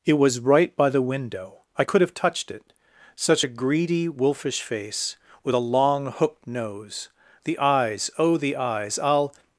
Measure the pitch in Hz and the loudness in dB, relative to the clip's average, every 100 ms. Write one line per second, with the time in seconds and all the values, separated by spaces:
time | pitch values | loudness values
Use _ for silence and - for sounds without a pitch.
0 | - 151 139 123 123 143 175 - 143 135 | 4 4 4 4 4 4 4 2 2 2
1 | 127 135 123 98 92 - _ - 139 202 | 0 -4 -6 -10 -12 -18 _ -2 2 2
2 | 175 - 175 - - 107 _ _ _ _ | 2 0 -2 -2 -10 -14 _ _ _ _
3 | - - - 156 135 117 131 151 170 170 | -20 -6 0 2 0 -2 -2 0 0 -2
4 | 170 139 135 139 143 - - 113 104 - | -2 0 0 0 -6 -6 -6 -8 -6 -8
5 | - - _ - 139 123 120 127 139 143 | -8 -10 _ -8 -2 0 2 2 2 0
6 | 139 - 156 _ 123 120 110 101 104 - | -4 0 -2 _ -10 -8 -8 -10 -14 -14
7 | - _ _ _ - - 139 139 117 104 | -16 _ _ _ -8 0 2 2 0 -4
8 | - - 165 165 143 139 123 107 104 - | -8 0 0 2 -2 -4 -4 -4 -6 -4
9 | 143 147 143 _ _ | 0 0 0 _ _